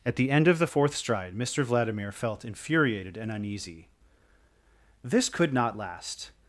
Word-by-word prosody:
At 120 -1 -2
the 130 +1 +2
end 150 +3 +6
of 180 -1 +7
the 170 0 +3
fourth 145 -2 +2
stride 95 -9 -3
Mister 125 +4 -1
Vladimir 110 -4 -1
felt 110 +1 -5
infuriated 110 - 0
and 110 0 -7
uneasy. 100 -6 -8 1.1
This 240 - +3
could 170 - +1
not 120 -3 +1
last. 105 -1 -9
120 Hz, 155 wpm, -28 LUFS, 105-145 Hz, 1.1 s, of